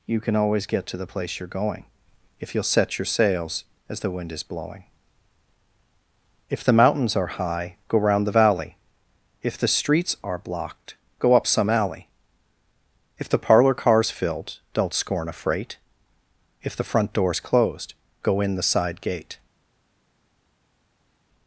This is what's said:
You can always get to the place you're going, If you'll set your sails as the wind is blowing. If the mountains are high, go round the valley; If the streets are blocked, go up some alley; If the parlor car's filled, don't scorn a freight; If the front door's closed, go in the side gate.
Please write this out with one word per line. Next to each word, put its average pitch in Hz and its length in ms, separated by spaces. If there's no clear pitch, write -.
You 113 140
can 110 160
always 107 300
get 101 220
to - 100
the 92 100
place 90 320
you're 92 200
going, 104 260
If - 160
you'll 107 80
set - 340
your 95 80
sails 92 600
as - 120
the 98 120
wind 87 200
is 80 120
blowing. 87 420
If - 140
the 123 100
mountains 127 420
are 92 240
high, 87 380
go 113 100
round 104 300
the 107 120
valley; 90 380
If 120 140
the 113 100
streets - 560
are 90 240
blocked, 85 480
go 127 140
up 120 140
some 104 220
alley; 104 400
If - 100
the 139 80
parlor 127 380
car's 110 340
filled, - 500
don't 95 200
scorn 82 360
a 82 40
freight; - 440
If - 120
the - 140
front 107 240
door's 92 260
closed, 104 540
go 101 160
in 98 160
the 92 140
side 87 320
gate. 90 380